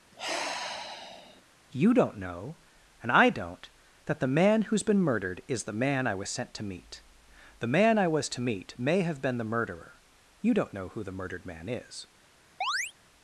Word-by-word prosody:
"You 245 - +5
don't 240 - +4
know, 90 -2 -10 0.4
and - - -2
I - - +10
don't, - - -9 0.4
that - - -3
the 135 - +1
man 200 +10 +5
who's 210 -1 0
been 210 -2 +4
murdered 110 - 0
is 125 -7 -3
the 110 - -8
man 130 +3 0
I 100 - 0
was 100 +1 -7
sent 125 - -5
to 110 - -8
meet. 95 -4 -12 0.6
The 115 - -4
man 215 - +6
I 190 -4 +4
was 155 -5 +1
to 125 - -5
meet 115 -7 -4
may 155 +11 +2
have 165 -6 -3
been 130 -3 -1
the 115 - -3
murderer; 110 -6 -5 0.4
you 240 +3 +4
don't 200 - 0
know 95 -2 -8
who 110 - -9
the 95 - -10
murdered 95 -2 -9
man 85 -3 -12
is. - - -9
125 Hz, 175 wpm, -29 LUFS, -, 0.6 s, I